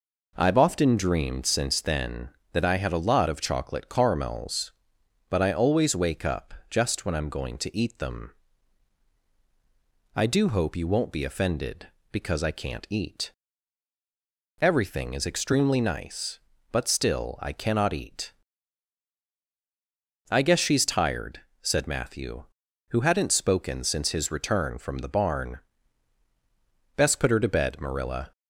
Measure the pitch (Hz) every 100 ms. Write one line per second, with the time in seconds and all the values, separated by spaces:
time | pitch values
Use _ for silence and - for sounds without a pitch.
0 | _ _ _ - 90 104 165 - 143 113
1 | 92 85 67 64 - - 69 - - 73
2 | 60 58 60 _ _ 87 90 92 98 85
3 | 90 131 80 78 - 65 - 65 - -
4 | 123 78 64 58 - - - _ _ _
5 | _ _ _ 90 95 82 123 160 156 90
6 | 87 78 82 64 - - - 110 117 -
7 | 95 80 76 69 65 60 - 101 117 -
8 | 67 58 57 _ _ _ _ _ _ _
9 | _ _ _ _ _ _ _ _ _ _
10 | _ 113 113 185 208 101 76 85 82 104
11 | 104 78 65 - 95 78 65 - - _
12 | _ 107 - 80 80 - 67 58 - 104
13 | 87 - - _ _ _ _ _ _ _
14 | _ _ _ _ _ _ 170 156 98 -
15 | 62 67 87 - - 131 139 131 110 76
16 | - - - - _ _ _ 113 - -
17 | 120 65 60 - 71 - 110 107 101 80
18 | 60 - - _ _ _ _ _ _ _
19 | _ _ _ _ _ _ _ _ _ _
20 | _ _ _ 117 139 175 - 139 - -
21 | 78 60 55 - _ _ - - - 67
22 | 60 - 65 58 - _ _ _ _ 117
23 | 143 185 - - - 92 - 65 - 78
24 | 73 82 - 78 - 104 71 58 - 67
25 | 67 101 95 71 62 64 _ _ _ _
26 | _ _ _ _ _ _ _ _ _ -
27 | 143 - 135 113 101 85 67 65 69 67
28 | 64 64 67 _